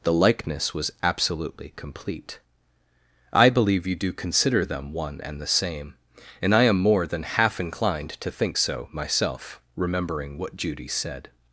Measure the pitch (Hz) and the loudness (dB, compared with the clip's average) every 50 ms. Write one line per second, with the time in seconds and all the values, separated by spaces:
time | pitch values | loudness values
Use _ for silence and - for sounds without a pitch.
0 | - 85 85 82 90 107 233 - - - 76 71 - - - 80 76 - - _ | 2 4 4 6 6 6 4 2 -4 -6 -6 -4 -4 -4 -4 -4 -6 -6 -6 _
1 | - 87 85 - - - 87 78 80 - - - 73 - _ - - 73 71 - | 0 0 0 0 -2 -2 -2 -4 -4 -6 -8 -10 -16 -14 _ -12 -12 -12 -12 -8
2 | - - 113 - - - - - _ _ _ _ _ _ _ _ _ _ _ _ | -6 -6 -8 -6 -10 -16 -18 -18 _ _ _ _ _ _ _ _ _ _ _ _
3 | _ _ _ _ _ _ - - 120 127 123 127 110 101 98 92 87 92 92 87 | _ _ _ _ _ _ 6 8 8 8 8 6 4 4 2 2 0 -2 -2 0
4 | 98 92 90 - - 90 87 - - 135 123 101 85 78 80 71 69 71 78 82 | -2 -2 -2 -2 -6 -2 0 0 2 2 2 2 0 0 -4 -6 -6 -6 -4 -4
5 | 78 73 73 - - - 76 71 73 - - - 98 90 80 73 73 73 - _ | -4 -4 -6 -8 -10 -8 -8 -8 -4 -2 0 0 0 -2 -6 -6 -10 -12 -14 _
6 | _ _ _ - - - - - - 92 107 113 123 120 101 92 92 104 107 95 | _ _ _ -20 -20 -20 -10 -2 2 4 6 6 6 6 6 4 4 4 4 4
7 | 85 80 - 82 80 - - - 113 113 - - 90 82 - - 113 101 82 76 | 2 -2 -4 -6 -6 -2 2 2 2 2 2 -2 -6 -6 -4 -2 0 0 0 -2
8 | 73 73 - _ - 92 - - 120 92 69 - - - 69 64 60 - - 76 | -6 -10 -10 _ -8 -8 -2 -2 -2 0 0 -2 -2 0 -2 -6 -8 -8 -8 -8
9 | 73 - - - 107 85 67 - - - - - _ _ _ 82 90 87 90 90 | -4 -2 0 0 0 0 -2 -6 -12 -16 -18 -20 _ _ _ -2 -2 0 0 -2
10 | 90 82 80 73 71 71 71 76 - - - - - 85 73 - 67 67 - - | -2 -2 -4 -4 -6 -6 -6 -6 -8 -8 -6 -4 -4 -4 -4 -6 -8 -6 -6 -6
11 | - 78 69 67 - - _ _ _ _ | -4 -6 -8 -10 -12 -16 _ _ _ _